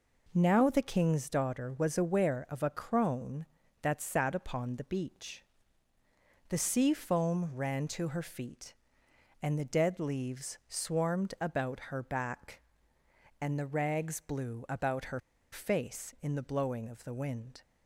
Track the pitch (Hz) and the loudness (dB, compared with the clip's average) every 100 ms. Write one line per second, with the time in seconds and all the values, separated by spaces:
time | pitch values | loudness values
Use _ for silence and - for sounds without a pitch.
0 | _ _ _ 175 175 208 269 277 - 185 | _ _ _ 4 6 8 6 4 2 4
1 | 165 156 - 147 131 127 123 131 156 165 | 4 2 2 0 0 -2 -6 0 0 2
2 | 170 196 180 127 - 147 147 - - 233 | 2 4 4 2 -4 -2 -2 -4 0 2
3 | 208 127 131 139 160 _ _ _ 151 151 | 2 0 -4 -8 -10 _ _ _ -2 0
4 | - 160 135 180 - 127 123 123 135 190 | 0 0 0 -2 -4 -4 -4 -6 -4 -4
5 | 165 _ - - _ _ _ _ _ _ | -4 _ -16 -16 _ _ _ _ _ _
6 | _ _ _ _ _ 175 - 240 269 302 | _ _ _ _ _ -2 2 4 4 4
7 | - 170 165 175 175 127 135 135 151 - | 2 2 4 2 -2 -2 -2 0 -2 -2
8 | 165 170 160 - 120 - - _ _ _ | -2 -4 -6 -8 -10 -10 -18 _ _ _
9 | _ _ _ _ 147 151 139 156 170 180 | _ _ _ _ -2 0 2 4 4 2
10 | 147 139 127 127 - - _ - - 160 | -2 -2 -4 -6 -10 -14 _ -8 0 2
11 | 165 180 190 - 170 147 131 135 - 135 | 2 0 -2 -2 -2 0 -2 -4 -6 -8
12 | 123 131 123 123 - - _ _ _ _ | -4 -2 -2 -6 -12 -20 _ _ _ _
13 | _ _ - _ 143 143 143 151 147 156 | _ _ -20 _ -2 -2 -2 0 2 0
14 | 160 156 - 139 123 117 - 135 135 131 | -2 -8 -6 -4 -4 -6 -6 -2 0 0
15 | - 131 _ _ _ - - 196 123 - | -4 -8 _ _ _ -10 0 0 0 -10
16 | - - 147 143 135 139 135 120 113 117 | -14 -6 -2 -2 -2 0 0 -2 -6 -10
17 | - 123 143 120 117 - _ _ | -10 -6 -4 -4 -8 -18 _ _